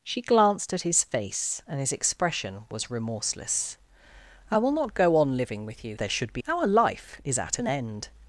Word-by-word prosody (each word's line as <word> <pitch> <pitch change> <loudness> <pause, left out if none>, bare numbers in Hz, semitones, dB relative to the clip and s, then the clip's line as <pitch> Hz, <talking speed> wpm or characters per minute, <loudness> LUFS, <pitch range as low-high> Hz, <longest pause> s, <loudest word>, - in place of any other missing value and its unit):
She 250 - -4
glanced 210 -6 +4
at 185 - -1
his 170 -1 +5
face, 100 -1 -3
and 145 -4 -6
his 135 -1 0
expression 110 - -1
was 110 +2 -6
remorseless. 115 -2 -2 0.7
"I 220 - +3
will 250 +5 +3
not 295 -7 -1
go 175 -3 +4
on 140 -4 +3
living 110 -4 -5
with 110 +2 -13
you," 110 -2 -9
there 105 -3 -4
should 115 0 -2
be. - - -7
"Our 330 +1 0
life 225 +3 +2
is 135 -2 0
at - - -2
an 120 - -3
end." 115 -6 -4
135 Hz, 195 wpm, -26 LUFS, -, 0.7 s, his